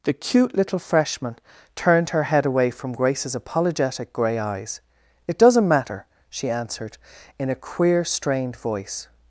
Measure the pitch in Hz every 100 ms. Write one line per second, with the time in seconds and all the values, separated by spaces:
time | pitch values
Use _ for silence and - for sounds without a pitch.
0 | - 139 - 247 247 190 190 180 - 165
1 | 151 - 123 113 _ - _ - 180 170
2 | 170 165 139 151 135 131 127 127 127 120
3 | 127 139 135 127 - 165 175 156 135 -
4 | 120 - 113 117 107 98 107 - _ _
5 | _ _ - 170 233 240 196 147 120 95
6 | - _ _ - 131 117 117 - 110 -
7 | - - - - 131 127 - - 175 175
8 | 170 - 147 135 127 117 120 107 98 -
9 | - _ _